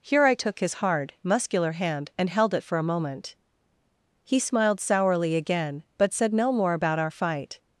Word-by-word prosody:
Here 285 0 +5
I 265 - +7
took 225 -3 -4
his 180 -4 -1
hard, 165 -8 -1
muscular 190 -4 0
hand 160 -4 -4
and 185 0 0
held 220 +1 +2
it - - -2
for 170 - -2
a - - -2
moment. 160 -5 -4 0.9
He 265 - +1
smiled 220 -5 +2
sourly 185 -5 +2
again, 160 -2 -2 0.2
but 200 -1 +4
said 225 +1 +1
no 230 +4 +2
more 195 -8 +1
about 160 -1 0
our 160 0 -1
fight. 160 -4 -5
180 Hz, 185 wpm, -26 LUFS, 160-215 Hz, 0.9 s, I